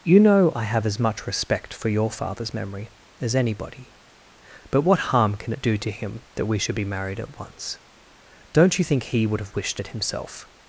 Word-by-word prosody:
You 180 +4 +9
know 200 -5 +8
I 115 - -3
have 110 0 0
as 105 -1 -2
much 110 -3 -1
respect - - -2
for - - -4
your 110 +1 +1
father's 115 -1 -6
memory 100 +3 -7 0.3
as 120 0 -1
anybody, 115 -5 -3 0.7
but 135 - +4
what 185 +3 +5
harm 110 -5 +3
can 115 +2 -7
it 115 - -4
do 115 -5 +1
to 110 +1 -4
him 110 +1 -8
that - - -2
we 105 -1 0
should - - -1
be 105 -3 -2
married 95 0 -5
at - - -10
once? - - -8 0.7
Don't 175 +3 +7
you 180 - +2
think 140 -7 0
he 115 -3 +1
would 105 0 -1
have 105 -1 -10
wished - - -2
it - - -6
himself? - - -5
110 Hz, 210 wpm, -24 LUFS, 105-130 Hz, 0.7 s, You